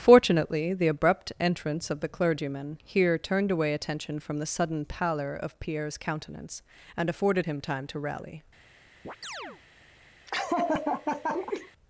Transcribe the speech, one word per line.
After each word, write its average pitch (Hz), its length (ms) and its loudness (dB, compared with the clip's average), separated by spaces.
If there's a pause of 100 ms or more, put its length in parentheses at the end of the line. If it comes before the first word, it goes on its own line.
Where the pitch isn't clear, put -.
Fortunately, 170 720 6
the 180 140 2
abrupt 160 520 2
entrance 165 520 -2
of 147 80 -2
the 156 80 -4
clergyman, 147 760 -2
here 175 360 2
turned 196 320 0
away 160 200 2
attention 151 480 -4
from 147 200 -4
the 151 80 -4
sudden 160 360 -2
pallor 151 520 -2
of - 240 -8
Pierre's 151 400 -6
countenance, - 640 -8 (340)
and 165 100 -2
afforded 185 380 0
him 147 160 -4
time 139 280 -6
to 151 120 -10
rally. 147 460 -8 (3500)